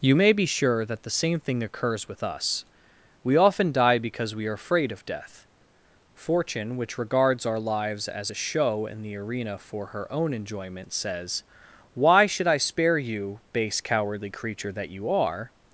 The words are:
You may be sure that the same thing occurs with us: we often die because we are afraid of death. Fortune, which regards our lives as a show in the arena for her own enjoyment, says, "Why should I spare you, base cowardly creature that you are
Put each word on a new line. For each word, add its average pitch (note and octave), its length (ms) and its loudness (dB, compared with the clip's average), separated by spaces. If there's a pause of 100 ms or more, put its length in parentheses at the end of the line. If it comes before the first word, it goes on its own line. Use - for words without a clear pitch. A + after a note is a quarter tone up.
You C3+ 120 6
may G3+ 180 6
be G3+ 140 2
sure A#2+ 360 2
that A2 200 -6
the A#2 80 -8
same E3 280 0
thing B2+ 220 -2
occurs A2+ 460 -2
with - 160 -8
us: - 420 -4 (580)
we C3 140 4
often F#3+ 340 6
die B2 280 6
because A2 340 -4
we G#2+ 140 -4
are G#2+ 80 -2
afraid C#3+ 360 0
of G2 140 -12
death. - 380 -10 (720)
Fortune, B2+ 600 -2
which A#2+ 220 -4
regards C3 480 2
our A2+ 140 0
lives G#2+ 480 -2
as G2+ 240 -6
a G#2 40 -10
show A2 520 0
in G#2+ 160 -10
the G#2 160 -8
arena G#2+ 400 -6
for G2+ 300 -10
her G#2 220 -8
own D3+ 220 -2
enjoyment, F#2+ 600 -8
says, F2+ 500 -6 (500)
"Why F3 340 6
should F3 200 0
I D#3+ 80 6
spare E3 420 2
you, G#2+ 440 -4 (100)
base A2 300 -2
cowardly G#2 480 -2
creature G#2 420 -6
that F#2+ 160 -6
you G2 220 -8
are A2+ 420 -2 (220)